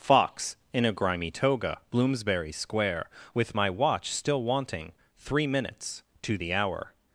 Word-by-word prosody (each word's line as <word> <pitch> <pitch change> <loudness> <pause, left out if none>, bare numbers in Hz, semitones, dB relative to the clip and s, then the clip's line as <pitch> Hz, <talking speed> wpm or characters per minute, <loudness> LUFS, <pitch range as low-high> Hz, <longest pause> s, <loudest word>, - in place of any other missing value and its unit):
Fox - - +5 0.2
in 125 -2 +3
a 115 - +5
grimy 90 -4 0
toga 135 +7 +1
Bloomsbury 110 -10 +1
Square 75 - -1 0.3
with 115 -2 0
my 100 -1 +4
watch 90 -1 +1
still 140 -4 +1
wanting 125 -10 -2 0.3
three 145 +2 +1
minutes 135 -3 -3 0.2
to 110 - -1
the 85 -2 -4
hour. 100 +1 -1
115 Hz, 145 wpm, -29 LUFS, 90-135 Hz, 0.3 s, Fox